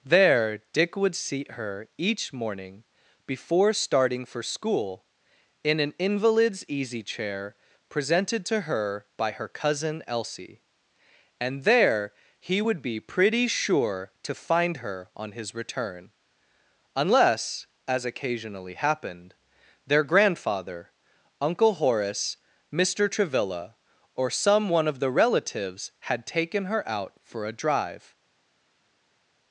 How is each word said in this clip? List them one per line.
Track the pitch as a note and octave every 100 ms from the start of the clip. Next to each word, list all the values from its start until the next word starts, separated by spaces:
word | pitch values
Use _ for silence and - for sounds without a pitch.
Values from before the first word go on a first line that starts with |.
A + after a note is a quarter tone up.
There | C3+ F3 F#3 B2+ A2 G#2+ _
Dick | - E3+
would | G3 G3
seat | F3 - C#3 -
her | - G#2+ G2 A2 -
each | F#3 A3+ -
morning, | C3 A2+ G2 F#2+ G2 _ _ _ _ -
before | C3 - F3 G#3
starting | G#3+ - C#3 B2+ B2+
for | B2+ A#2+
school, | A2 - A3 F3+ G2+ F#2 _ _ _ _ _ _
in | D3+ D#3
an | D3 -
invalid's | F#3+ G3+ A3 A3 A3+ F#3+ -
easy | C#3+ B2+ A#2+
chair | G#2 - G#2+ G2 G2+ _ _ _ _
presented | D3 C3+ E3+ G3 A3+ F3
to | A3
her | D#3 A#2+ G#2 G2+ _
by | - A2
her | - G#2+
Cousin | - D3+ D3 D#3 D#3 -
Elsie, | A#2+ A2 - F#2 G#2 _ _ _ _ _ _ _ _
and | B2+ C3+
there | D#3 A#3+ F3 A2 G#2 _ _ _
he | - F#3+
would | A3 F3+
be | B2 A2
pretty | - - G3 A#3 A#3+
sure | - - E3 A2+ F#2+ F#2+ _
to | -
find | C3 - E3 F3 D3+
her | A2+ F#2 F2+ -
on | G#2+
his | G#2 G#2
return, | A2+ A#2 - A2 F2+ G2+ _ _ _ _ _ _ _ _
unless, | C3+ E3 B3+ E3 A2 - - - _ -
as | B2+
occasionally | A#2+ - C3 A#2+ A2 G2 F#2
happened, | F2+ D3 D3+ G2+ F2 F2+ _ _ _ _ _
their | - D3
grandfather, | D3 F3+ G#3 E3+ A#2 G2 F#2 F2 E2+ _ _ _ _ _
Uncle | D3+ F3 A3
Horace, | E3 C#3+ A2+ G2+ G#2 - - _ _ _
Mister | D3+ F#3 - G#3
Travilla, | G#3 F3+ B2+ G2 F2 F#2 _ _ _ _
or | - B2+
some | - G3+ G#3 G#3
one | E3 D#3
of | C3+
the | C3
relatives, | C3+ A#3 F#3+ - A2+ G2 F#2 - _
had | - B2
taken | - E3 E3 G3+
her | F#3 A3 -
out | G#2+ F#2+ _
for | _ A#2
a | G#2+
drive. | A2+ D3+ C3+ F2+ F#2 - _ _ _ _ _ _ _ _ _ _ _ _ _ _